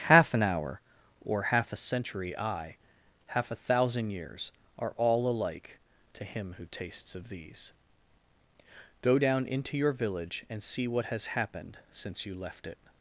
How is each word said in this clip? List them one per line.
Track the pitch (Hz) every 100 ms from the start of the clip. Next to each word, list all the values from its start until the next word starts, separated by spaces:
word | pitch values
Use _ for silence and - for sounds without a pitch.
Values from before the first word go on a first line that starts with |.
"Half | - 160 156
an | 117
hour, | 104 85 73 - _ - _ _
or | - 104
half | 101 120 113
a | 104
century | - 123 117 98 90 -
aye, | 107 87 82 - _ _ _ _ -
half | 123 -
a |
thousand | 113 - 123 127 120 110
years, | 95 76 - - _ _ -
are | 113 -
all | 117 117 123
alike | 117 92 82 - - _ _ _
to | -
him | 104 113 95 87
who |
tastes | 85 - 87 - -
of | 92 87
these. | 92 80 - - _ _ _ _ _ _ _ _ - - - - _
Go | 127 135
down | 139 131 131
into | 131 131 147
your | 147
village | 127 110 92 85 - -
and | 110
see | - - 123
what | 120 117
has | 113 -
happened | - 107 85 - - _
since | - 104 87
you | 104
left | 92 90 - -
it." | - - _